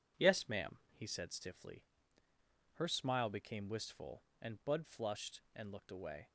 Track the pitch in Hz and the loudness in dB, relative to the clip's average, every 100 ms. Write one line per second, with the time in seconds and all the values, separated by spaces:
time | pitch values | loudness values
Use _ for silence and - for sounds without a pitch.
0 | _ _ 170 185 - 104 71 - _ - | _ _ 8 8 0 0 0 -8 _ -10
1 | 110 - 85 - 92 90 92 87 _ _ | -6 -4 -4 -6 -8 -8 -12 -12 _ _
2 | _ _ _ _ _ _ _ - 170 - | _ _ _ _ _ _ _ -2 0 2
3 | 135 127 113 101 - 110 101 110 - - | 4 4 4 0 -4 -4 -2 -2 -4 -8
4 | 69 - _ _ 120 107 - 156 160 - | -8 -8 _ _ -8 -4 2 2 0 -2
5 | 110 104 - - _ - 104 98 - 92 | -2 -2 -6 -10 _ -10 -8 -8 -8 -6
6 | 85 76 - | -4 -6 -8